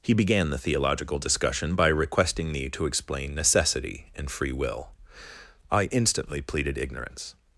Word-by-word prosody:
He 120 - +3
began 105 -6 +3
the 70 - -3
theological - - -1
discussion 80 +5 0
by 80 - +5
requesting 80 +1 +1
me 70 -2 -5
to - - -3
explain 70 +1 -4
necessity 80 - +2
and 70 - -9
free 65 0 -4
will; 65 - -5 0.8
I - - +3
instantly 110 - +1
pleaded 70 -2 -3
ignorance. - - -8
75 Hz, 145 wpm, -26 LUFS, 70-90 Hz, 0.8 s, by